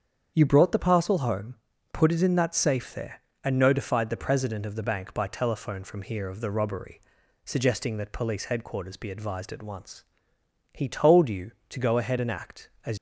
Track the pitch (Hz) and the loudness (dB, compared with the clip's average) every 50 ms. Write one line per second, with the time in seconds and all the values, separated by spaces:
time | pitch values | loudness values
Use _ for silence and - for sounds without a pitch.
0 | _ _ _ _ _ _ _ 156 151 135 139 143 170 180 - 180 - 185 180 170 | _ _ _ _ _ _ _ 4 4 8 8 8 8 6 4 0 4 4 4 4
1 | 170 - 196 160 135 120 98 98 104 117 127 _ _ _ _ _ _ _ - - | 4 2 0 0 2 0 -2 -2 -4 -10 -14 _ _ _ _ _ _ _ 0 2
2 | 165 160 170 165 180 185 180 175 170 170 - - - 156 135 120 - - - - | 4 4 4 2 2 2 4 2 0 0 -2 0 0 0 0 0 -4 -6 -10 -10
3 | 113 - - - _ _ _ _ - 135 131 131 131 131 139 131 - - 127 120 | -10 -12 -14 -20 _ _ _ _ -4 0 2 4 6 6 4 2 0 0 0 0
4 | 117 113 113 - - - 139 135 131 113 110 104 101 104 104 110 104 117 107 95 | 0 0 -4 -4 0 0 0 0 0 -2 -4 -4 -6 -6 -6 -4 -4 -4 -4 -4
5 | 95 - - - 101 98 - - 127 120 113 - - - 101 95 98 - - 101 | -6 -8 -4 -4 -4 -4 -4 -2 -2 -2 -2 -2 -6 -8 -8 -8 -10 -10 -10 -10
6 | 95 - 117 107 98 92 95 104 117 104 101 110 107 104 98 90 - - - _ | -8 -6 -6 -6 -6 -6 -6 -6 -6 -2 0 0 -2 -2 -4 -8 -10 -12 -18 _
7 | _ _ _ _ _ _ _ _ _ - - 135 120 131 110 - - 123 110 107 | _ _ _ _ _ _ _ _ _ -4 -2 2 2 2 0 0 -4 -6 -4 -4
8 | 104 - - - 120 113 107 98 - - 123 117 - - - 104 87 92 92 - | -6 -8 -6 -6 -4 -4 -4 -6 -4 -6 -6 -6 -6 -8 -8 -8 -8 -8 -12 -10
9 | - 101 95 104 107 107 92 92 92 - 107 101 107 104 101 90 - - - - | -10 -10 -8 -6 -6 -6 -6 -6 -8 -10 -12 -12 -10 -10 -12 -12 -12 -16 -20 -20
10 | _ _ _ _ _ _ _ _ _ _ _ _ _ _ _ - 143 127 - - | _ _ _ _ _ _ _ _ _ _ _ _ _ _ _ -6 -6 -6 -4 4
11 | - 151 170 180 160 120 104 92 87 113 _ _ _ _ - 131 120 117 113 120 | 6 8 8 8 6 4 -2 -6 -8 -10 _ _ _ _ -8 -2 0 0 0 0
12 | 110 110 127 123 123 117 101 82 - _ - - - _ _ _ _ 139 110 98 | 0 -2 -2 -2 -2 -4 -4 -6 -8 _ -18 -20 -20 _ _ _ _ -8 -6 -6